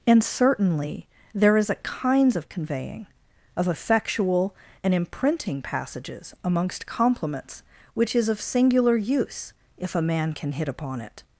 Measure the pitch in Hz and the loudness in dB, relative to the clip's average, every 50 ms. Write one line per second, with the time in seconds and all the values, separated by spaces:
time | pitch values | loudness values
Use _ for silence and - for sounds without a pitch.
0 | _ 233 233 233 214 - - - 247 262 277 - 202 185 165 151 143 147 147 165 | _ 6 6 6 4 2 -2 2 2 2 2 2 2 0 0 0 -4 -6 -8 -10
1 | - _ _ _ _ _ - 202 208 208 214 214 214 - - - - - - - | -14 _ _ _ _ _ 0 4 4 6 6 4 2 0 -2 -4 -6 -10 -10 -4
2 | - 254 262 269 269 262 220 175 147 _ - 180 160 156 147 131 131 131 - 220 | 0 2 4 6 4 4 2 0 -6 _ -6 -6 -4 -4 -4 -6 -6 -8 -10 -12
3 | 214 _ _ _ _ _ _ _ _ _ _ - 180 180 160 - - - 226 220 | -14 _ _ _ _ _ _ _ _ _ _ -2 -2 -2 -2 -4 0 2 2 2
4 | - - - - 196 185 180 180 185 196 - - - - - - - 190 185 180 | 2 -2 -2 -2 0 2 2 2 0 0 -4 -12 -20 -20 -20 -4 0 0 2 2
5 | 175 - - - - 285 330 320 - 196 139 139 - - - 131 131 - - 131 | 0 -4 -4 0 0 0 0 0 -4 -6 -6 -6 -6 -6 -6 -6 -6 -6 -12 -12
6 | - - 131 - - - - _ - 180 175 170 180 185 - - - - - - | -10 -10 -12 -12 -14 -18 -20 _ -2 0 0 0 0 -2 -6 -8 -12 -12 -2 0
7 | 233 247 247 - - 151 151 165 - - - - _ _ - - - _ _ 220 | 2 2 2 0 -2 -6 -6 -8 -10 -14 -20 -20 _ _ -20 -20 -20 _ _ 0
8 | 233 226 - 240 220 220 220 208 - - - 247 254 262 247 254 240 240 233 226 | 0 2 2 0 2 2 -2 -4 -6 -2 2 4 4 6 4 4 4 4 2 2
9 | 196 214 277 285 - - - - - - _ _ _ _ _ - 180 180 - 180 | 0 0 0 0 0 -2 -6 -14 -16 -16 _ _ _ _ _ -8 -8 -4 -2 -2
10 | 160 165 165 160 156 160 156 - - 143 139 135 160 143 123 - 156 135 131 123 | 0 0 0 0 -2 -2 -4 -4 -6 -6 -4 -4 -4 -6 -6 -8 -8 -8 -8 -8
11 | 113 107 _ - _ _ _ | -10 -12 _ -20 _ _ _